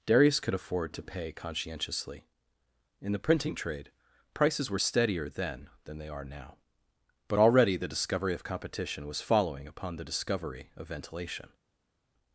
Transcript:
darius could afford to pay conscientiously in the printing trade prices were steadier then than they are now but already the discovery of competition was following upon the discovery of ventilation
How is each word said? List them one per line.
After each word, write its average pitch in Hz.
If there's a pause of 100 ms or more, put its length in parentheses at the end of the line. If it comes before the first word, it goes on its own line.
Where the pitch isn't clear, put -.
darius 143
could 98
afford 87
to 85
pay 85
conscientiously 78 (800)
in 101
the 101
printing 151
trade 73 (400)
prices 147
were 98
steadier 95
then 71 (160)
than 78
they 76
are 71
now 71 (720)
but 104
already 110
the 85
discovery 90
of 80
competition -
was 73
following 82
upon 85
the 80
discovery 85
of 95
ventilation 82 (880)